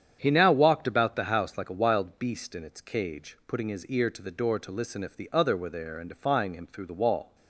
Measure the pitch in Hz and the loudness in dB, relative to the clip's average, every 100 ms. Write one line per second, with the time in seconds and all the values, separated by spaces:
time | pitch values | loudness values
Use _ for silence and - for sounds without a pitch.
0 | _ _ 143 151 185 135 156 151 127 117 | _ _ 2 6 6 8 6 6 2 2
1 | 113 - 98 110 92 - 92 92 113 107 | 2 0 0 0 0 -6 -8 0 2 4
2 | 90 _ 123 110 - 90 80 - - 117 | 0 _ -6 -6 -10 -12 -12 -16 -6 -4
3 | 92 76 - - - 120 110 98 - 127 | -4 -8 -14 -20 -8 -4 -4 -6 -4 0
4 | 117 - 98 85 117 107 - 95 120 101 | 0 -2 -12 -2 0 0 -4 -6 -6 -6
5 | 95 - 98 - 151 95 87 85 80 80 | -8 -10 -2 0 2 0 -4 -8 -8 -10
6 | 85 - 139 135 98 85 87 - 90 87 | -12 -6 0 0 0 -8 -12 -12 -10 -2
7 | 117 87 - _ | 0 0 -4 _